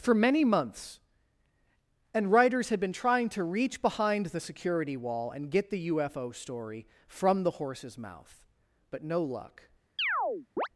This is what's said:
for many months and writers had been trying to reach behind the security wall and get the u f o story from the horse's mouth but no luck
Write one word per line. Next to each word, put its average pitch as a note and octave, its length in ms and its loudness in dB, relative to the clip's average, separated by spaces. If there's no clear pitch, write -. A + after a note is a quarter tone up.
for A#3+ 140 4
many C4 280 4
months E3+ 560 0
and G#3 200 2
writers B3 380 6
had G#3+ 100 0
been F#3 120 -2
trying A#3+ 380 2
to G3+ 140 -4
reach G3 400 -2
behind G#3 420 2
the E3 140 -6
security D#3 580 -2
wall A#2+ 320 -4
and C#3+ 220 -8
get G3 180 2
the G#3 120 -4
u E3 200 0
f C#3+ 160 -4
o B2 160 -6
story A2+ 560 -10
from F#3+ 380 2
the E3+ 80 4
horse's C3 360 -8
mouth G2 480 -16
but D3 140 -8
no E3 180 0
luck B2 480 -8